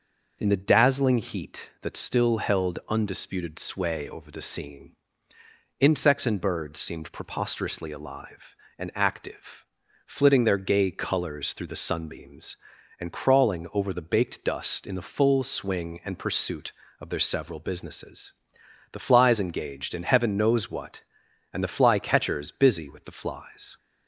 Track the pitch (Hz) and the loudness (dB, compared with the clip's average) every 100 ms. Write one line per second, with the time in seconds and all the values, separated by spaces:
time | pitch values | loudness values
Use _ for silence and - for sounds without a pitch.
0 | _ _ _ _ 104 98 95 104 127 135 | _ _ _ _ 0 0 4 6 6 4
1 | 135 123 - 98 - - - _ 85 - | 2 2 0 -6 -6 -10 -14 _ -6 -2
2 | - - 120 113 - 98 92 85 - 110 | 0 2 2 2 2 2 2 -4 -2 0
3 | 104 95 - 95 82 80 - - 87 80 | 0 -4 -4 -4 -4 -4 -4 -2 -2 -2
4 | 71 82 76 76 - - 73 71 69 _ | -6 -10 -12 -8 -6 -4 -8 -12 -20 _
5 | _ _ _ - - _ _ _ 143 151 | _ _ _ -20 -20 _ _ _ 4 6
6 | 147 139 123 101 98 87 76 73 - 82 | 4 4 0 0 0 -2 -4 -6 -4 -6
7 | 78 - 90 - 104 - 90 - 80 73 | -8 -10 -10 -4 -4 -2 -4 -4 -6 -8
8 | 73 69 - - - _ - - 92 101 | -10 -10 -14 -20 -20 _ -20 -10 -8 0
9 | 101 - - - - - _ _ _ _ | 0 0 -16 -16 -20 -20 _ _ _ _
10 | _ - 139 135 113 98 95 101 95 - | _ 2 4 6 4 2 2 2 2 -2
11 | - 92 87 73 - - 82 80 - 82 | -2 -2 -2 -4 -6 -6 -6 -2 -2 -2
12 | 80 67 69 73 - - - - _ _ | -4 -12 -18 -14 -12 -12 -18 -20 _ _
13 | 87 - - 135 123 87 85 101 98 85 | -10 -2 4 4 4 0 -4 -4 -2 -6
14 | 80 110 123 - - 73 - - - 92 | 0 0 0 -2 -4 -2 -2 -4 -4 -8
15 | - - 139 135 127 - 98 92 85 85 | -8 0 2 2 0 -2 0 -2 -4 -8
16 | 101 92 107 - - 80 - _ - _ | -8 -6 -2 -2 -2 -4 -10 _ -20 _
17 | 85 87 - 82 80 80 95 92 82 - | -8 0 2 0 -4 -8 -4 -6 -4 -8
18 | - - - _ _ _ - - _ 101 | -8 -12 -12 _ _ _ -20 -20 _ -12
19 | - 123 127 107 92 82 76 69 - 87 | 4 6 6 4 0 -4 -8 -8 -8 -6
20 | 87 123 113 101 110 117 104 78 69 - | 2 2 2 2 2 2 -2 -8 -8 -16
21 | _ _ _ _ _ 92 92 - 123 107 | _ _ _ _ _ -4 -4 4 4 4
22 | - 131 - 78 - _ 135 90 73 71 | 2 0 2 -4 -6 _ 4 4 -6 -14
23 | - - 82 67 - - - - _ _ | -18 -8 -8 -8 -14 -16 -16 -16 _ _